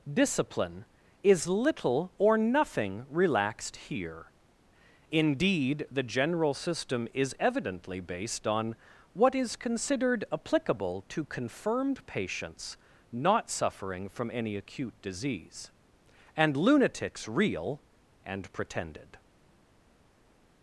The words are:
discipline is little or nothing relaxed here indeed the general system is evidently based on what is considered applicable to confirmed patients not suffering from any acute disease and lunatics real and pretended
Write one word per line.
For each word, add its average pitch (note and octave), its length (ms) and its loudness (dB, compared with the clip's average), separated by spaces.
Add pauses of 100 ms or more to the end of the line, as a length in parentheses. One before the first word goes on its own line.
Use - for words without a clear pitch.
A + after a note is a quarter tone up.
(100)
discipline A2+ 760 0 (340)
is F3+ 260 6
little F3+ 680 0
or G#3+ 180 6
nothing A3 720 0
relaxed B2+ 680 2
here E2 580 -8 (760)
indeed D3+ 800 2
the C3 160 -2
general D3 460 2
system B2+ 600 -2
is C3 240 0
evidently A#2 640 -2
based F#2 480 -6
on A2 300 0 (340)
what A#3+ 240 2
is C4 220 -2
considered A#3+ 760 0
applicable A2 760 -2
to D#3 160 -4
confirmed A#3+ 840 -4
patients - 680 -8 (340)
not F3+ 380 2
suffering F#2+ 580 -4
from A#2 240 -6
any A2 240 -4
acute - 460 -8
disease F#2 720 -8 (600)
and D#3 220 4
lunatics G#3 720 2
real A2+ 560 0 (400)
and F#2+ 300 -8
pretended - 680 -8 (1400)